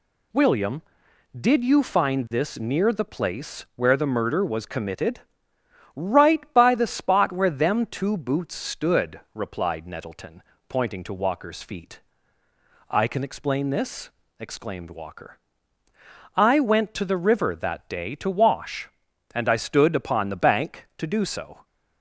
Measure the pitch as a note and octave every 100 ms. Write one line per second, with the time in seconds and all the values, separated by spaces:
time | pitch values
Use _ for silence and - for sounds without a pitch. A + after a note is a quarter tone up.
0 | _ _ _ B3 C#4+ A#2+ G2+ C#3+ _ _
1 | _ _ _ B2 A#2 C#4 A#3+ C#4+ B3+ F#3
2 | C#3 C3+ A#2 A#2 D3 - A2+ C#3+ G#3+ G#3
3 | G#3 - G2 G2+ D3+ - - - B2 C3+
4 | D3 A#2+ A2+ D#3 F#3 A2 - C3 G2+ F#2+
5 | F#3 B3 _ _ _ _ _ _ _ -
6 | F3+ C4 D4 D#4+ - B3 B3 A#3+ A#3+ -
7 | - F#3+ G3 F3+ F#3+ C3+ D#3+ A3+ A#3 -
8 | G3+ G#3 A#2+ D3 E3+ - - - D#3 E3
9 | E2 - _ A2 G2+ - F2 D#2+ E2+ E2
10 | E2 D#2+ D#2+ E2 _ _ _ C3 B2 F#2+
11 | F2 F#2+ F#2+ F2 F2 - - F2+ E2 -
12 | _ _ _ _ _ _ _ _ _ A2
13 | A2+ C3 C3+ - C#3+ C3+ C#3 C#3 B3+ -
14 | - _ _ _ A2+ - A2 F#2 E2+ D#2+
15 | D#2 - - - _ _ _ _ _ _
16 | - - - - G#3+ D4 A#3 G#3+ A3 -
17 | F#3 F#3 F3+ A3 C3 E2 F2+ E2 _ F2+
18 | F2 C#3 G2 F2 A2+ E2 - - - _
19 | _ _ _ A#2+ A#2 A2+ - D3 D#3 D#3
20 | - A#2 G2+ F#2+ D3 G#2+ D#3+ - - -
21 | D#3+ G#3+ G3+ - D2 - _ _ _ _